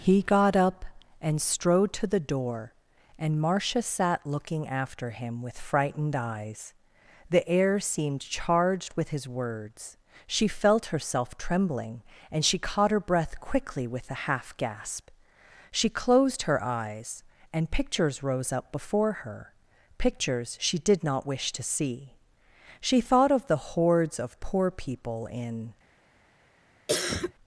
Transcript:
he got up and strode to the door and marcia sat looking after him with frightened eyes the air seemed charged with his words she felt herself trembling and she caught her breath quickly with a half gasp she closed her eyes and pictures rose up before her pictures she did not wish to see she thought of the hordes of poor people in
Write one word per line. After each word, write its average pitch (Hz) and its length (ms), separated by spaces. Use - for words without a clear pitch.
he 190 200
got 202 320
up 185 300
and 156 180
strode 185 540
to - 140
the 202 120
door 123 540
and 156 200
marcia 190 440
sat 175 420
looking 147 420
after 131 440
him 117 320
with 123 160
frightened 143 560
eyes 110 580
the 175 180
air 190 320
seemed 147 420
charged 175 760
with 160 120
his 135 180
words 117 720
she - 220
felt 214 400
herself - 500
trembling 120 640
and 156 120
she - 140
caught 208 320
her 214 100
breath 175 400
quickly - 460
with 120 240
a - 160
half - 320
gasp - 520
she - 160
closed 254 560
her 147 200
eyes 113 580
and 160 160
pictures 165 540
rose 131 280
up 127 200
before 214 400
her 104 260
pictures 127 640
she - 160
did 185 260
not 135 240
wish 139 280
to 123 100
see 135 500
she 254 220
thought 262 300
of 262 160
the - 260
hordes 170 460
of 120 200
poor 190 300
people 117 560
in 117 480